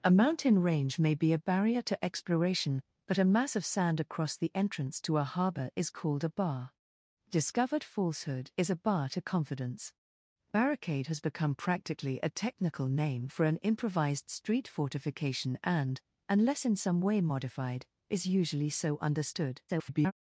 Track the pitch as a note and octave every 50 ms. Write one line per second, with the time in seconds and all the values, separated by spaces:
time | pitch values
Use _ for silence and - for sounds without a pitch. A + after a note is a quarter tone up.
0 | - F#3 F#3 F#3+ A3+ D4 E4 D#4 - C4+ G#3+ F#3+ F3 F3+ E3 D3+ C#3 C3+ - -
1 | D#3+ D#3 D#3 D3+ E3 D#3+ E3 D#3+ _ G3 F3+ F#3+ G3+ A3 A#3 B3 - - G#3 -
2 | - F3+ - - - - F3 D#3+ E3+ F3+ F#3 - - D3 C3+ C3+ - _ _ _
3 | _ - F#3+ F#3+ F#3+ F#3 G3 A3+ C4 C#4+ - G#3+ E3 - - G3+ F3+ E3+ D#3+ D#3
4 | D#3 _ - - D#3 D3 - - E3 D#3+ _ F#3 G3 G3+ - - C#3 C#3 - -
5 | - - D#3 D3+ C#3+ C3 - F3+ F3+ F#3+ F3 C#3 C3 B2+ _ F#3 F3 - - -
6 | - D#3+ C#3+ C#3+ D#3+ D#3+ - - G3 E3 C3+ B2+ B2 C3 _ _ _ _ _ _
7 | _ _ _ _ _ _ - E3 D3 - - A#3+ B3 B3+ D4+ D4+ - - - G#3+
8 | F#3+ E3+ D3+ - - D3+ C3+ B2+ C3 - _ - F3+ E3 F#3 E3 - A3 G3+ E3
9 | C#3 C3 - F3+ - - - F3 D3+ - C#3 C3 C3 B2 B2 - - - _ _
10 | _ _ _ _ _ _ _ _ _ _ - G#3 A#3+ C#4 D4+ - - F3 D3+ C3+
11 | C3 D#3+ D#3+ D3 - D#3+ - - D#3 D3 C#3 - - F3+ F3+ - _ - D3+ -
12 | - C3+ C3 - - - _ - G3 B3 - _ F#3+ D#3+ - - C3+ C3 C3+ D3
13 | D3+ D3+ C3 A#2+ B2 C3+ - - D#3+ D#3 D#3 - - G#3 A3+ - - G#3+ F3+ F3
14 | D3+ C#3+ C#3+ - - - - - _ - G#3+ C4 A#3+ - - - D3 C3+ - C#3
15 | - D3+ C#3 - D3+ C#3 B2+ - - C3 B2+ - - - F3+ D#3 C#3 C3 C3 -
16 | _ _ _ _ _ - G3 G3+ A3 B3 C#4+ - - B3 G#3 F#3+ - F#3+ F3 F3
17 | F3+ G3+ G#3+ G#3 F3+ D#3 C#3 C3 C3+ B2 - - C3 B2 B2+ B2+ - _ _ _
18 | _ _ G#3+ F3+ F3 F#3 F#3 G3 F3 D3+ - C#3+ D3 D3 D3 - - D#3 D3 -
19 | E3 D#3 D3 D#3 D3 - - - D#3+ C3 B2+ - _ _ F3 D#3+ - - C3+ -
20 | D3+ F#3+ - _ _